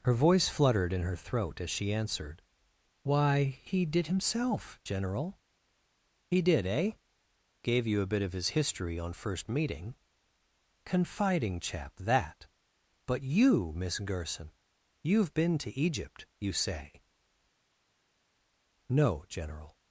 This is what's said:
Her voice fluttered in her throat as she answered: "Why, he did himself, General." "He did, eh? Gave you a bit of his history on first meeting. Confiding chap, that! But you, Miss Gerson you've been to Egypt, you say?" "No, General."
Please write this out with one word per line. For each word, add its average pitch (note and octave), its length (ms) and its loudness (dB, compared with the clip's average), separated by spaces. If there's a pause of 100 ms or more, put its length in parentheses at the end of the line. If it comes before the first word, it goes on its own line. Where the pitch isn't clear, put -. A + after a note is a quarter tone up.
Her B2 100 4
voice E3 360 4
fluttered G#2+ 460 4
in F2+ 100 0
her F2+ 140 0
throat - 440 -4
as - 100 -4
she G2+ 220 -2
answered: G2+ 480 -4 (600)
"Why, C#3+ 600 2
he F#3 220 0
did E3 220 0
himself, A3+ 760 -2
General." G2 540 -2 (920)
"He F3+ 100 4
did, D#3+ 240 4
eh? C#3+ 280 0 (720)
Gave A#2+ 220 2
you G#2 160 2
a F#2+ 100 0
bit G2+ 120 2
of F2+ 100 -2
his F#2 220 -4
history F2+ 420 -2
on E2+ 160 -4
first - 360 -8
meeting. A#2 480 -4 (880)
Confiding F3 760 0
chap, - 360 -8
that! G2+ 520 -2 (600)
But B2+ 160 -2
you, C#3 500 4
Miss F2 260 -2
Gerson F2+ 520 -6 (500)
you've F#3+ 320 2
been E3 260 2
to G#2 180 -6
Egypt, C#3 480 -2 (140)
you G2+ 120 0
say?" - 480 -4 (1900)
"No, B2 400 2
General." D#2 500 -10 (120)